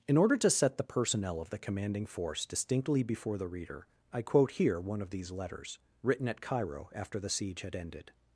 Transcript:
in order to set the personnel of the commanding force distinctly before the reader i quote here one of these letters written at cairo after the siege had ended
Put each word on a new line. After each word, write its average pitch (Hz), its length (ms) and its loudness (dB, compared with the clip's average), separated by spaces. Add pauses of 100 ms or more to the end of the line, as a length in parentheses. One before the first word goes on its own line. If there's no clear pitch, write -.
in 143 100 6
order 220 180 8
to 220 140 6
set - 280 4
the - 60 -2
personnel 98 560 0
of 82 120 -8
the 107 80 -6
commanding 101 480 -2
force 85 400 -4
distinctly 131 560 0
before 110 340 -2
the 92 100 -4
reader 85 380 -8 (260)
i 120 120 -4
quote 139 280 6
here 113 280 2
one 101 220 -4
of 92 100 -6
these 92 200 -8
letters - 460 -8 (240)
written 127 260 2
at 117 140 -4
cairo 85 520 -4
after 104 260 -6
the 98 100 -6
siege 95 320 -4
had 95 140 -8
ended 85 360 -10 (240)